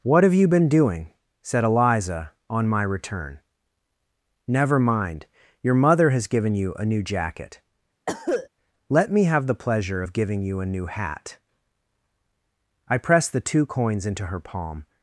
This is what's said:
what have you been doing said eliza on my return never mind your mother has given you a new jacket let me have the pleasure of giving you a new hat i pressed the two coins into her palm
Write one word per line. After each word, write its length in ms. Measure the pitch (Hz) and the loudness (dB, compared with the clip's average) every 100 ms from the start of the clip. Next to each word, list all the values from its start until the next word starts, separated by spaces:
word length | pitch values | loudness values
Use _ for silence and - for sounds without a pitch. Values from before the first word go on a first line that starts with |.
what 200 | 117 160 | 4 4
have 100 | 190 | 6
you 140 | 185 190 | 6 4
been 200 | 175 160 | 4 4
doing 460 | 156 135 85 80 _ _ _ | 4 4 0 -10 _ _ _
said 200 | - 127 | -4 0
eliza 680 | 110 113 120 113 92 82 80 _ _ | 2 4 4 2 -2 -6 -8 _ _
on 180 | 110 110 | -2 0
my 140 | 107 | 0
return 580 | 101 95 - 95 71 69 _ _ _ _ _ _ _ _ _ _ - | -2 -4 -6 -10 -10 -14 _ _ _ _ _ _ _ _ _ _ -4
never 320 | 131 139 139 | -2 2 2
mind 480 | 120 110 92 78 - _ _ _ | 2 0 -2 -8 -14 _ _ _
your 140 | 123 | 0
mother 340 | 127 143 165 160 | 2 4 4 4
has 160 | 131 | 2
given 300 | 110 117 107 | 0 -2 0
you 180 | 101 95 | -2 -4
a 120 | - | -4
new 180 | 110 107 | -2 -2
jacket 580 | 95 98 82 - - - _ _ _ _ - - - 262 - _ _ _ _ | -4 -4 -6 -8 -16 -18 _ _ _ _ -10 -8 -4 -4 -6 _ _ _ _
let 200 | 143 185 | 0 2
me 140 | 202 | 2
have 240 | 185 156 135 | 2 2 0
the 140 | 113 | -4
pleasure 420 | - 110 92 95 | -2 -2 -2 -4
of 140 | 92 | -4
giving 280 | 113 101 101 | -4 -2 -2
you 180 | 98 95 | -4 -4
a 60 | 95 | -4
new 200 | 95 87 | -6 -6
hat 500 | - 87 73 - - _ _ _ _ _ _ _ _ _ _ _ _ _ _ _ | -8 -8 -10 -16 -20 _ _ _ _ _ _ _ _ _ _ _ _ _ _ _
i 80 | 127 | -4
pressed 380 | - 170 - | 2 2 2
the 80 | 127 | -4
two 240 | - 156 147 | 0 0 0
coins 400 | 131 117 104 101 | -2 -2 -2 -4
into 220 | 95 90 | -6 -6
her 120 | 92 | -8
palm 460 | - 92 82 78 73 _ | -8 -10 -8 -12 -16 _